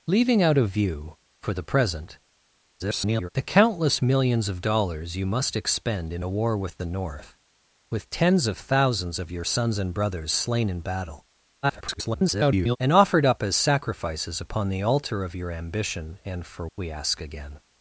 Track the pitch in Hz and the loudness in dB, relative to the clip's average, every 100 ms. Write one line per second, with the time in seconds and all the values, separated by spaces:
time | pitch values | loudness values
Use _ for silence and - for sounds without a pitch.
0 | - 208 247 226 170 143 110 98 101 76 | 2 2 4 4 6 6 4 2 0 0
1 | 76 - _ _ - 92 85 139 113 80 | -8 -14 _ _ -4 -4 0 2 2 -2
2 | 80 - _ _ _ _ _ _ 98 - | -10 -18 _ _ _ _ _ _ -6 -2
3 | 104 113 87 - - 190 226 175 156 - | 0 0 -2 -4 2 6 6 4 0 2
4 | 123 135 127 120 101 90 107 110 95 78 | 2 4 4 2 0 -2 0 2 2 -2
5 | 85 90 95 113 - 110 - - 117 101 | -6 -4 -2 -2 -2 -4 -4 -4 -2 -4
6 | 80 85 90 101 117 107 95 - 87 95 | -4 -4 -4 0 0 0 -4 -6 -4 -4
7 | 92 73 - _ _ _ _ _ _ 110 | -4 -8 -14 _ _ _ _ _ _ -6
8 | - - 170 190 117 92 - 135 135 110 | -6 0 4 4 2 -4 0 2 2 0
9 | 87 85 82 87 85 - 117 101 92 90 | -4 -6 -6 -6 -2 0 0 0 -2 0
10 | 104 90 80 - - 117 107 87 82 92 | -2 -2 -4 -2 0 0 0 -2 -4 -6
11 | 85 - _ _ _ _ 139 - - - | -6 -12 _ _ _ _ -4 -4 -10 -8
12 | - 113 185 101 143 101 90 123 131 175 | -4 0 0 4 4 4 2 0 4 6
13 | 208 170 139 120 104 - - 139 - 104 | 6 6 4 2 0 0 2 0 -2 -4
14 | 85 80 - 87 82 110 101 95 104 139 | -6 -6 -8 -8 -6 -2 -2 0 2 0
15 | - 104 92 90 87 85 85 104 107 92 | 0 -4 -4 -6 -6 -6 -4 -4 -4 -6
16 | 78 92 101 87 85 - 82 - 87 76 | -8 -10 -8 -8 -8 -10 -10 -6 -8 -6
17 | 76 - 76 73 71 69 _ _ | -6 -6 -8 -10 -12 -14 _ _